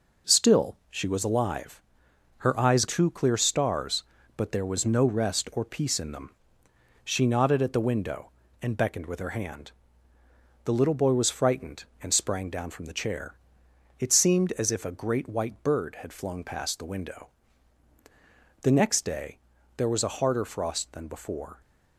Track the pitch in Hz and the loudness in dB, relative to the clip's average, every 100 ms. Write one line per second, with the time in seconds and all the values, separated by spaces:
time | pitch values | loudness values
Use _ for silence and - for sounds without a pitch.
0 | _ _ - - 233 165 - - _ - | _ _ 2 4 8 6 4 -8 _ -6
1 | 95 95 107 117 110 73 - - _ _ | -2 -2 0 0 0 -4 -8 -20 _ _
2 | _ _ _ _ 127 123 127 127 123 - | _ _ _ _ 0 4 4 4 2 2
3 | 170 - 135 117 - - 139 80 67 - | 2 2 0 2 0 2 0 0 -2 -6
4 | _ _ _ - 107 101 92 95 113 117 | _ _ _ -6 -4 -2 -2 -2 2 4
5 | 131 107 110 - - - 110 - 147 - | 4 2 0 -2 -4 -6 -8 -4 -2 -2
6 | 78 71 69 _ _ _ _ _ _ _ | -4 -10 -14 _ _ _ _ _ _ _
7 | - - 127 120 135 143 131 120 117 120 | -6 2 2 4 4 4 2 2 2 0
8 | 90 67 - _ _ _ 123 107 110 101 | -2 -8 -10 _ _ _ -6 0 0 -2
9 | 82 85 90 110 92 71 71 _ _ _ | -8 -6 -6 -6 -6 -10 -18 _ _ _
10 | _ _ _ _ _ _ - 117 143 143 | _ _ _ _ _ _ -2 2 2 4
11 | 135 127 117 - 127 127 90 - - _ | 2 4 0 2 0 0 -6 -14 -20 _
12 | 98 - - 95 95 90 87 - 80 80 | -2 -2 0 -4 -4 -6 -8 -10 -10 -6
13 | 117 80 - - _ _ _ _ _ _ | -4 -6 -8 -16 _ _ _ _ _ _
14 | 131 - 180 180 185 - 113 110 92 90 | 2 4 6 4 2 0 -2 -2 -4 -6
15 | 107 120 131 110 113 104 147 143 80 - | -2 -2 -2 -4 -4 -2 0 0 -2 -10
16 | 87 - 95 90 85 82 76 - 82 95 | -14 -8 -6 -6 -8 -6 -6 -8 -8 -8
17 | 87 - - _ _ _ _ _ _ _ | -8 -12 -18 _ _ _ _ _ _ _
18 | _ _ _ _ _ _ 135 139 214 - | _ _ _ _ _ _ 4 4 4 0
19 | - 76 71 - _ _ _ - 120 113 | -2 -8 -10 -16 _ _ _ -4 -2 0
20 | 107 - 135 120 104 - 85 - - 82 | -2 0 0 0 -4 -4 -4 -4 -10 -12
21 | 80 80 - 78 71 - _ _ _ | -12 -10 -8 -8 -8 -16 _ _ _